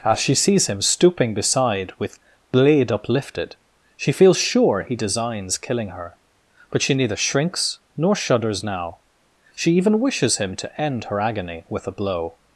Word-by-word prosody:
As 110 0 +2
she 140 - +2
sees 190 +6 +4
him 100 -1 -5
stooping 175 - +3
beside, 100 -2 0
with - - -7 0.3
blade 130 -1 +4
uplifted, 105 -1 -4 0.4
she - - -1
feels 185 +4 +6
sure 245 +5 +3
he 125 - -6
designs 110 -3 -3
killing 120 -3 -5
her. 90 -1 -14 0.5
But - - -1
she 145 - +3
neither 130 -7 0
shrinks, 145 - 0 0.2
nor 180 +8 +1
shudders 115 - -1
now. 90 -5 -7 0.6
She 165 - +1
even 215 +4 +3
wishes 220 - +1
him 95 -3 -5
to - - -9
end 130 -8 -3
her 100 - -4
agony 95 -7 -5
with - - -8
a - - -5
blow. 85 -5 -6
115 Hz, 165 wpm, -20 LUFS, 100-150 Hz, 0.6 s, feels